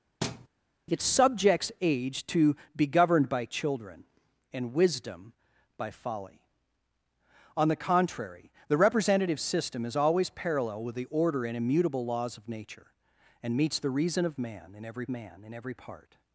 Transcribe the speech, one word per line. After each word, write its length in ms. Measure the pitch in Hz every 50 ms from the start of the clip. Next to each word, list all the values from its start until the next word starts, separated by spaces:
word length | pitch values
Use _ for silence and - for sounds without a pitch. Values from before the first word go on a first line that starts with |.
| _ _ _ _ - - - - - _ _ _ _ _ _ _ _ -
It 120 | 165 -
subjects 680 | - - - - 254 262 254 196 185 202 180 165 - - - _
age 440 | 185 170 147 123 123 131 135 - -
to 280 | - - 175 156 147 143 - - _ _
be 120 | - 151
governed 420 | 143 135 175 175 165 170 160 135 123
by 160 | 139 123 120
children, 600 | - - - - 151 139 120 107 95 85 - - _ _ _ _ _ _ _ _ _
and 220 | - 131 123 117 120
wisdom 600 | 151 185 185 143 123 - 117 92 85 92 120 _ _ _ _ _ _ _ _ _
by 140 | - 117 110
folly. 500 | 101 - _ 123 113 104 98 - - _ _ _ _ _ _ _ _ _ _ _ _ _ _ _ _ _ _ _ _ _ _ _ _
On 120 | 160 156
the 80 | 156 156
contrary, 760 | 151 - - 180 180 180 175 - - 113 92 90 87 - - _ _ -
the 100 | _ 147
representative 640 | 151 185 220 233 226 185 - 196 196 196 175 156 135
system 460 | - - - 175 151 - - 123 117
is 100 | 117 113
always 360 | 147 147 156 170 185 185 -
parallel 520 | _ - - 175 156 139 123 113 104 107 113
with 120 | 120 110
the 100 | 123 127 -
order 340 | 151 156 165 170 147 135 120
and 100 | 117 117
immutable 500 | 120 117 120 135 165 175 165 135 131 120
laws 320 | 120 120 120 120 123 -
of 120 | 110 104 113
nature, 420 | 113 110 104 - - - - _ _ _ _ _ _ _ _ _ _ _ -
and 120 | 120 117
meets 220 | 131 156 151 -
the 140 | - - 139
reason 340 | 127 139 156 175 156 185 175
of 140 | 170 147 -
man 360 | 123 117 107 90 82 85 98
in 100 | 104 110
every 200 | 113 107 127 120 120
man 340 | 127 120 113 90 82 90 104
in 100 | 110 117
every 200 | 117 113 131
part. 460 | 123 - - - 95 78 - _ _ _ _ _